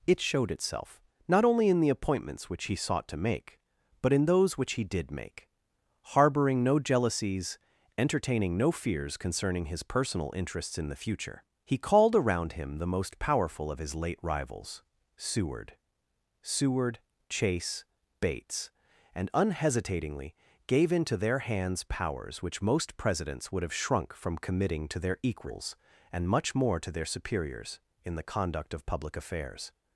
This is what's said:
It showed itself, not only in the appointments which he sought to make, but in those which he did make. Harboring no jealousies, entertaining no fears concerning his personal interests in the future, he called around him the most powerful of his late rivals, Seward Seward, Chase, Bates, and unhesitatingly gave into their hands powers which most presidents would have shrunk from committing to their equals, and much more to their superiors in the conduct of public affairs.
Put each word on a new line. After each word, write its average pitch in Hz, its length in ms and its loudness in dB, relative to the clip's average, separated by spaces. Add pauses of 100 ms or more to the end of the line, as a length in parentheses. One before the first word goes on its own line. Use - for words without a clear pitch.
It 180 120 6
showed 127 320 0
itself, - 500 -6 (260)
not 190 180 6
only 233 220 6
in 180 120 6
the 156 100 6
appointments 127 600 -2
which - 160 -6
he 101 100 0
sought - 340 -2
to 80 80 -6
make, 90 420 -4 (420)
but 131 120 4
in 143 120 6
those 185 320 4
which 131 160 -2
he 117 100 -2
did 87 280 -4
make. 58 360 -12 (540)
Harboring 139 640 4
no 135 160 4
jealousies, 113 800 0 (380)
entertaining 113 600 2
no 135 140 4
fears 73 440 -4
concerning 90 500 -2
his 80 180 -6
personal 98 520 -2
interests - 440 -6
in 76 100 -4
the 71 60 -6
future, - 480 -6 (220)
he 135 120 0
called 214 380 6
around 90 380 2
him 73 260 -6
the 87 80 -2
most 92 320 -2
powerful 87 520 0
of 73 60 -4
his 76 160 -6
late 82 300 -4
rivals, 71 580 -6 (360)
Seward 67 580 -4 (680)
Seward, 127 580 0 (300)
Chase, - 560 -2 (340)
Bates, - 520 -4 (420)
and 92 220 -4
unhesitatingly 101 960 0 (320)
gave 156 260 4
into 170 260 2
their 113 220 0
hands 92 440 -2
powers 65 580 -6
which - 200 -6
most 120 360 0
presidents 78 540 -2
would 92 100 -2
have 85 120 -4
shrunk - 400 -2
from 85 240 -4
committing 87 500 -2
to 90 120 -6
their 90 220 -2
equals, - 540 -6 (360)
and 87 160 -2
much 117 280 0
more 120 240 2
to - 120 -8
their 80 140 -4
superiors 73 720 -6 (240)
in 87 120 -4
the 80 80 -6
conduct 82 500 -4
of 80 140 -8
public 76 280 -4
affairs. 76 560 -8 (240)